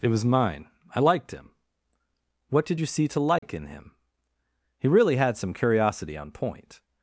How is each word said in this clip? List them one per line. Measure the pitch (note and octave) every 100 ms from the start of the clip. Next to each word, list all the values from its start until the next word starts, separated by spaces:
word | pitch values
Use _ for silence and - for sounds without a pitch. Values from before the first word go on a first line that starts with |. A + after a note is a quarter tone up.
"It | A#2+
was | A2+
mine. | A#2 C3 A2 C#2+ - _ _
I | -
liked | D3 F3 -
him." | C#2 - _ _ _ _ _ _ _ _ _ _
"What | D3
did | - E3
you | D#3
see | - D3+
to | D3+
like | D3 E3+ -
in | E2 D2
him?" | D2 D2+ _ _ _ _ _ _ _ _ _
(He | C3
really | F#3+ A3+ C3
had | C3 A2
some | F#2+
curiosity | E2+ A#2+ A2 G#2+ - D2+ D2+
on | D2
point.) | - B2 C#2 _ - _ _